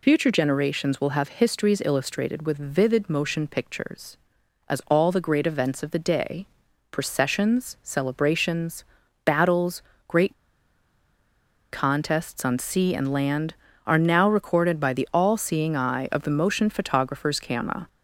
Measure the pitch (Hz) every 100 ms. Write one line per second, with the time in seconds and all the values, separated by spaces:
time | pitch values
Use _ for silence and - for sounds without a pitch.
0 | - 311 269 196 151 139 143 147 143 131
1 | 143 143 143 - 233 - 208 202 160 139
2 | - - 131 156 156 143 143 147 220 226
3 | 202 147 143 - 151 - - - - -
4 | - - _ _ _ _ _ 139 - 151
5 | 170 185 165 147 156 147 131 127 151 170
6 | 160 165 - 170 196 _ _ _ _ -
7 | - - 139 - 208 247 - - - -
8 | 131 131 147 160 - 170 165 - - _
9 | _ _ - 147 180 175 175 - _ _
10 | - 170 185 _ _ _ _ _ _ _
11 | _ _ _ _ _ _ _ - 139 147
12 | - 156 - - 131 123 - 185 185 156
13 | 135 139 139 147 156 - _ _ - 160
14 | 165 170 202 214 - 170 170 160 139 127
15 | - 170 190 220 - 160 156 147 127 127
16 | 131 147 151 147 180 - 214 - - 135
17 | 131 - 147 147 - 120 110 - 170 _